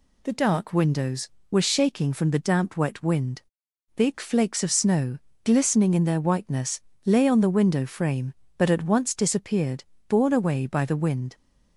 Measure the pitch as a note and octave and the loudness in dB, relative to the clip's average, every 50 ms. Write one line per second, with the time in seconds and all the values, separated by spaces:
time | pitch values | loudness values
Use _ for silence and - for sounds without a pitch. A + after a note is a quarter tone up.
0 | _ _ _ _ _ C4+ A3 - C#4 A3+ E3 D#3 - - - E3+ E3 D3+ C#3+ C#3+ | _ _ _ _ _ -8 -4 0 0 0 0 0 -4 -2 0 2 2 2 0 0
1 | C3+ C3 B2+ C3 - - - - _ _ - G3 F3 - - - C#4 C#4 _ - | -2 -4 -6 -8 -10 -14 -16 -20 _ _ 0 0 0 0 0 0 0 0 _ -2
2 | D#3 C#3+ C3+ - E3 D#3+ D3 D3+ - G3 F#3 F3+ F3+ - - E3 D#3 C#3 - - | -2 -2 -2 0 0 0 0 0 0 0 0 0 0 -2 -2 -2 -2 -2 -4 -4
3 | - E3 E3+ D3 C3 B2+ C3 - _ _ _ _ _ _ _ _ _ _ _ - | -2 -2 0 0 -2 -4 -6 -10 _ _ _ _ _ _ _ _ _ _ _ 0
4 | A3 C4+ - - - - - A#3 A3 G#3+ - - - F3 - - - G3 F#3 D#3 | 0 0 0 -6 -8 -2 0 0 0 0 -2 -4 -4 -2 -2 0 2 2 2 2
5 | C3+ B2 B2 - _ - - _ _ A3+ A3+ C4 C#4 - - A3 G3+ F#3+ F3 F3 | 0 -2 -6 -10 _ -20 -20 _ _ 2 2 2 2 2 2 2 4 4 4 2
6 | E3+ E3 E3 D#3+ D3+ F3 F3+ F#3 G#3 - C#3 C3 B2+ - - - _ - - _ | 2 2 0 0 0 0 -2 -2 -2 -6 -6 -4 -4 -6 -8 -10 _ -20 -20 _
7 | _ F#3+ G3+ A#3+ C4+ C4+ B3+ A3+ G3+ F#3+ F3+ G#3+ G#3 F#3+ D#3 C#3 C3 C3 - - | _ 2 2 4 4 4 4 4 2 2 2 2 2 2 2 0 -4 -6 -4 -4
8 | F3+ D3+ C#3 C3 B2+ C3+ - - - - _ - F3+ F3 E3+ E3 E3 E3 G#3 B3 | -2 -2 -2 -2 -4 -8 -10 -14 -20 -20 _ 0 2 2 2 0 2 0 0 0
9 | B3+ - - - G#3 F3+ - G3 _ - G#3+ G3 D#3 C3+ B2+ - - _ - - | 0 -4 -4 -2 -2 -2 -2 -4 _ -2 -2 -2 0 -2 -4 -8 -12 _ -20 -20
10 | _ _ G#3 G#3+ C4 C#4 C#4 B3+ F3+ F3 D3 C3+ C3 B2+ - - C#3 C3 D#3+ D3+ | _ _ 0 2 2 2 0 0 0 0 -2 -2 -4 -4 -2 -4 -2 -2 -2 -2
11 | E3 E3 C#3 B2+ B2+ B2+ - _ _ _ _ _ _ _ _ | -2 -2 -2 -2 -6 -8 -10 _ _ _ _ _ _ _ _